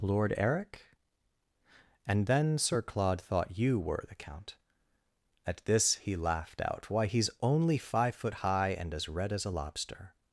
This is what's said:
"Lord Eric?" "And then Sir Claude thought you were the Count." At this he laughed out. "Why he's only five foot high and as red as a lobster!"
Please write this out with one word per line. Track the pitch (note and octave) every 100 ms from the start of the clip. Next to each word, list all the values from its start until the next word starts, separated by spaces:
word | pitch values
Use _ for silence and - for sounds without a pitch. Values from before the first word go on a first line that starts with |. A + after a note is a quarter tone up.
"Lord | G2 G2+ G#2+
Eric?" | - G#2 E3 G#3 - - _ _ _ _ _ _ _ _ - _ _ -
"And | G2+
then | G2 C3+ D#3 D3+
Sir | - B2
Claude | - G#2+ F#2+ F#2
thought | - F#2 - F#2
you | B2+ A#2
were | E2 D2+ -
the |
Count." | - - D2+ G2+ - _ _ _ _ _ _ _ _
At | - E2+
this | - A2 - -
he | -
laughed | F2+ E2 E2 E2 -
out. | - - -
"Why | G#2
he's | A2 A#2 G#2+ -
only | A#2+ D3+ E3 D#3
five | - A2+ A#2+
foot | - A2+ G#2
high | F#2+ F#2+ F#2+
and | F2 E2+
as | D#2 -
red | D#2+ G2
as | G2+
a | G#2
lobster!" | E2+ D2 - - - F#2+ _ _